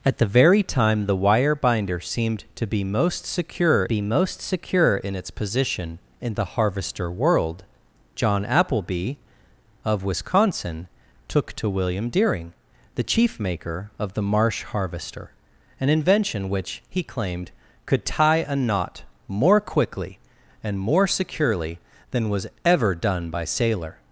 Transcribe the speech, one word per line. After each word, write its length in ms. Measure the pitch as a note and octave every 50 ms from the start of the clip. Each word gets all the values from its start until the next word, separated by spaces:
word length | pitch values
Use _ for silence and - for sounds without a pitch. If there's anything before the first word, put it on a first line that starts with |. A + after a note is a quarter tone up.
| _
At 140 | C#3 -
the 80 | - A#2+
very 380 | G2+ G2+ B2 C3+ E3+ G3 G#3+ G3
time 420 | - - C3+ A2+ A2 A2 G#2+ G#2
the 100 | G2 G2
wire 380 | F#2 F#2+ G2+ G#2+ A#2+ C3+ D3 D3+
binder 460 | C#3 - B2 A#2 A2 G#2 F#2+ A2 G2+
seemed 460 | - - - A#2+ A2+ A2+ A2 G#2 - - -
to 100 | - A#2
be 180 | G2+ A2+ G2+ F#2+
most 480 | F#2+ G2 A2 D3 F3 - - - -
secure 540 | - - E3 - - - F3 E3+ C#3 G#2 F#2
be 160 | - A2 G#2+
most 460 | G2+ G#2 A2+ C#3+ F#3+ - - - -
secure 520 | - F#3+ F3+ - - - F#3 E3+ B2 G2+
in 180 | G2 - G2+ G2
its 160 | F#2+ - -
position 680 | - - A2 G2 G#2 B2+ C3+ - - - F2 E2 E2 E2+ _ _ _ _
in 120 | - A#2+ G#2+
the 120 | G#2+ G2
harvester 640 | - - - A2 G#2 F#2+ G2 F2+ - - - F#2 E2+
world, 540 | F2 F#2 B2+ E3 F3 B2 E2+ D#2+ E2+ F#2 - _ _ _ _ _ _ _ _ _ _
John 320 | - B2 G#2+ G2+ G2 G2+
Appleby, 680 | G#2 B2 D#3 F#3+ - C3+ G#2+ F2+ - - F2 F2 A2+ C#3+ _ _ _ _ _ _ _ _ _ _ _ _ _ _
of 200 | A2 G#2+ G2 F#2+
Wisconsin, 840 | G2 F2+ - - - - F#3+ A3 G#3 - - - F2 D#2+ D#2+ F2 - _ _ _ _ _ - _ -
took 240 | - D3 - - -
to 140 | - - G#2+
William 400 | F#2+ F#2+ F#2 F2+ F2+ F#2+ A2+ A#2+
Deering, 440 | A#2+ F3+ A3+ G#3+ - F2 E2 E2+ - _ _ _ _ _ _ _ _
the 80 | -
chief 360 | A#2 - - A3+ A#3+ A#3 - -
maker 520 | G#2 F#2 F2 E2 - E2+ E2 F2 G2+ G#2 _ -
of 160 | A2 G2 -
the 80 | G#2+
Marsh 400 | G2+ G2+ G#2+ G#2+ A2 A#2 - - -
harvester, 680 | - - G#2 F#2+ F2 F2 E2 - - - - F2+ - _ _ _ _ _ _ _ _ _ _
an 120 | C3 C#3
invention 580 | D#3 D#3 D3 E3+ G3 A3 G3+ - - G#2 G2 F#2+
which 340 | G2 F#2+ F#2 - - - _ _
he 140 | - -
claimed 480 | - - - B2+ G#2+ F#2 F2+ F2+ F2+ - - _ _ _ _ _ _
could 220 | - D3 A#2 -
tie 400 | - - - D#3 D#3 D#3+ E3 D#3+ D3
a 80 | C#3+
knot 460 | C#3 C3 A2+ G#2 F#2+ F2+ - _ - - - _ _ _ -
more 320 | F#2+ G#2 B2 E3+ G3+ G#3
quickly 580 | G3+ - - D#3 A#2+ - - G2+ F2+ F2 F#2 _ _ _ _ _ _ _ _ _ -
and 140 | G#2+ G2+ G2
more 280 | F#2+ G#2+ C#3+ F#3 G3
securely 720 | F3+ - - F#3 - - - D#3 B2+ G#2+ F2 D#2+ D#2+ E2+ - _ _ _ - _ _
than 200 | - B2 A2+ G#2+
was 160 | G#2 G2 F#2+ - _ _ _
ever 300 | E3+ F3+ D3+ A#2+ G2+ F2+
done 340 | E2 A2 G#2 F#2 F2 E2+ E2+
by 160 | E2+ F2 E2
sailor. 540 | - - - A#2+ A#2 A2 F#2 E2 D#2+ - _ _ _